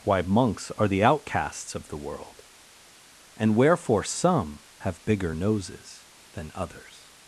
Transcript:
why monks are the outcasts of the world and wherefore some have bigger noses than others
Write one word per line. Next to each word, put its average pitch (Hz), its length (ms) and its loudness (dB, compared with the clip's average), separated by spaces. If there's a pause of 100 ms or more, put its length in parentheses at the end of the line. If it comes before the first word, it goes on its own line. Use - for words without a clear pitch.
why 95 200 2
monks 101 480 0
are 107 160 2
the 98 160 2
outcasts 110 720 -2
of 80 140 -12
the - 80 -10
world 71 460 -12 (920)
and 110 220 2
wherefore 135 480 4
some 104 600 -2 (140)
have - 260 -8
bigger 95 300 0
noses 98 760 -4 (280)
than 78 200 -12
others - 600 -12 (140)